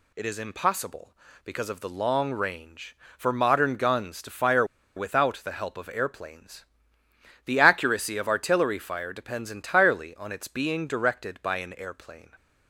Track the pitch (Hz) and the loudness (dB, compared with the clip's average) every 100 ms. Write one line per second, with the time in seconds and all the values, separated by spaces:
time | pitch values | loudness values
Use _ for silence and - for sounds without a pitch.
0 | _ - 110 107 110 - 180 196 - - | _ -8 -6 -6 -10 0 0 0 -8 -12
1 | - _ - - - - 107 95 98 90 | -20 _ -20 -16 -8 -6 -6 -6 -8 -2
2 | 110 135 139 120 98 85 80 82 - _ | 2 2 0 -2 -2 -4 -16 -18 -20 _
3 | - - 127 123 123 139 143 117 123 123 | -20 -2 -2 2 4 6 4 2 2 2
4 | 95 85 - - 127 127 113 _ _ 92 | -2 -12 -14 -2 2 4 2 _ _ -8
5 | 98 135 139 - - 95 95 90 85 110 | 0 2 2 -2 -10 -8 -8 -8 -8 -4
6 | 139 - 80 80 92 - _ _ _ _ | -4 -4 -16 -16 -20 -20 _ _ _ _
7 | _ _ - - - 131 165 175 123 107 | _ _ -20 -16 -2 8 8 8 2 2
8 | - 104 104 107 - 175 139 101 - 87 | -2 -4 0 0 2 2 2 0 -6 -8
9 | 87 95 - 120 110 104 - 185 190 101 | -8 -10 -8 -8 -8 -12 2 6 6 4
10 | 80 85 104 98 - 123 151 160 156 123 | -6 -12 -10 -10 -8 -4 -4 -4 -4 0
11 | 120 - 104 90 95 92 90 92 92 85 | 0 0 -12 -6 -4 -4 -6 -10 -12 -12
12 | - 82 85 _ _ _ | -18 -20 -20 _ _ _